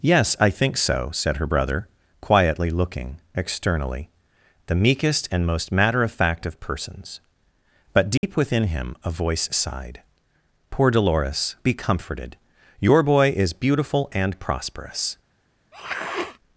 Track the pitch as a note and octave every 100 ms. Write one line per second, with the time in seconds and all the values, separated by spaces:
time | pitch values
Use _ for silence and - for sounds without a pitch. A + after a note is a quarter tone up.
0 | - E3+ A2+ - G#2+ - C3+ - - C2
1 | B1+ - D#2 D2 D2 C#2+ C2+ C#2+ - _
2 | _ _ - G#2 E2+ D#2 E2+ E2+ F2+ -
3 | B1+ D2 _ - F2+ - G2+ D#2+ C2+ B1+
4 | - _ _ _ _ _ - F2 A2+ C3+
5 | D#3 D3+ - F2+ E2+ E2 - F#2 G#2+ B2
6 | A#2 - E2+ E2+ F2 - - C#2 - -
7 | - - _ _ _ _ _ _ _ G#2
8 | F#2+ B2+ G3 - C#3+ A#2+ G#2 D#2 B1 -
9 | - E2+ E2 E2 - - - C2 B1+ B1
10 | _ _ _ _ _ _ _ - C3 A#2
11 | G2 D#2+ C2+ C#2 - - B2+ A#2+ - F2+
12 | - C2 B1 - _ _ _ - G2+ D3+
13 | D3 C#3+ C#3 G2 F#2 - C3 C#3+ C#3+ C#3+
14 | C#3 - F#2+ - - C2 - - - -
15 | - - _ _ _ _ _ - - -
16 | - - - - _